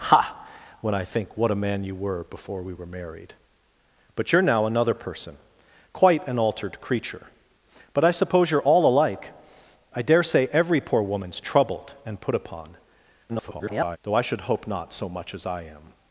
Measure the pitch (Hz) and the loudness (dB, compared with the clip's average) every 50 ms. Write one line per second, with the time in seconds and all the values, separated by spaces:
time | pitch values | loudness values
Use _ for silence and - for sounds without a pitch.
0 | - - 160 127 - - - - - - - - - - - - - 107 101 98 | 6 6 6 6 4 0 -8 -16 -20 -20 -20 -20 -20 -20 -16 -6 -4 -2 -2 -2
1 | 92 - - 117 101 - - 107 113 113 104 101 101 101 101 98 98 95 95 92 | -4 -4 -4 -6 -6 -6 -2 0 0 2 2 0 0 -2 -2 -2 -4 -6 -6 -6
2 | 98 101 95 87 82 - - - - - 101 92 90 92 90 85 87 87 90 92 | -4 -4 -4 -6 -8 -10 -14 -14 -10 -10 -8 -8 -8 -10 -10 -10 -12 -12 -10 -10
3 | 90 82 78 87 92 - - _ _ _ _ _ _ _ _ _ _ _ _ _ | -10 -10 -12 -14 -18 -20 -20 _ _ _ _ _ _ _ _ _ _ _ _ _
4 | _ _ _ - 113 - - 180 190 156 120 110 107 110 113 117 120 113 117 - | _ _ _ -4 0 4 4 4 4 4 4 2 2 2 2 2 2 2 0 -2
5 | - - 82 - - - 73 - _ _ _ _ _ _ _ _ _ _ _ - | -4 -10 -10 -10 -14 -14 -16 -20 _ _ _ _ _ _ _ _ _ _ _ 4
6 | 185 185 170 147 - 135 123 120 113 110 101 - - 95 - - - - 127 113 | 6 6 6 4 -2 -2 -2 0 0 0 0 -2 -8 -8 -10 -12 -4 -2 -2 -2
7 | - - - - - - _ _ _ _ _ _ _ _ _ - - _ _ 147 | -2 -6 -14 -14 -18 -20 _ _ _ _ _ _ _ _ _ -20 -20 _ _ 4
8 | 147 170 170 - 185 - - 180 180 156 156 143 135 135 156 180 165 135 123 139 | 4 4 4 2 0 2 4 2 4 4 2 2 4 4 4 6 6 6 4 4
9 | 156 131 98 - - - - - - - - - - - _ _ _ _ - 123 | 2 2 -2 -6 -12 -18 -20 -20 -20 -20 -20 -20 -20 -20 _ _ _ _ -8 -6
10 | 117 120 160 175 165 - - 143 131 127 - 156 170 170 170 143 - - - 113 | 2 4 4 4 4 4 2 2 2 4 2 0 2 2 0 0 0 2 0 0
11 | 104 98 104 98 92 90 85 - - - - 143 135 - 92 82 - - - - | 2 0 -2 -4 -4 -8 -12 -10 -12 2 4 4 4 4 -2 -8 -8 -18 -20 -16
12 | - 117 104 95 - - 120 107 - - 85 82 80 78 87 - _ _ _ _ | -12 -12 -12 -6 -4 -2 -2 -2 -4 -6 -14 -14 -14 -18 -20 -20 _ _ _ _
13 | _ _ _ _ _ _ 117 113 - - - - 85 - 104 110 110 87 85 - | _ _ _ _ _ _ -8 -8 -8 -8 -12 -10 -10 -6 -4 -4 -4 -4 -4 -8
14 | _ 104 104 117 123 - 123 101 - - 113 - - 110 101 90 85 - - - | _ 0 0 0 0 0 -6 -6 -2 -4 -4 -4 -2 -6 -6 -8 -8 -10 -10 -10
15 | 110 90 90 90 85 - - 92 - 92 90 87 85 80 76 73 76 82 - _ | -10 -8 -8 -10 -10 -10 -12 -10 -8 -8 -8 -8 -10 -14 -18 -20 -20 -20 -20 _
16 | _ _ | _ _